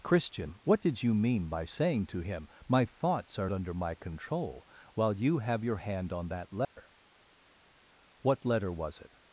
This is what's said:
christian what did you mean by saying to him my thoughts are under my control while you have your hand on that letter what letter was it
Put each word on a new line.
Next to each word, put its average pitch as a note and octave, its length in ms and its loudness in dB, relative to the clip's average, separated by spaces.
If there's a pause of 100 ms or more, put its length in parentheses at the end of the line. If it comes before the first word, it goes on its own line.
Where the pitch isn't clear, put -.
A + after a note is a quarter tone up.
christian F2+ 600 2
what G#3 180 4
did C#3 240 0
you A#2 100 4
mean G#2+ 340 4
by D#2+ 180 -4
saying C#3+ 420 0
to F#2 120 -6
him E2+ 280 -6 (200)
my B2+ 180 4
thoughts - 520 -2
are F#2+ 140 0
under F#2 220 -2
my F2 220 -2
control F2 720 -6 (280)
while A2 180 2
you C3 260 2
have A2+ 260 0
your A2+ 120 0
hand F#2 360 -4
on F2 160 -4
that F2+ 240 -8
letter - 380 -6 (1300)
what C3 240 2
letter A2 260 2
was D#2+ 280 -6
it - 120 -20 (220)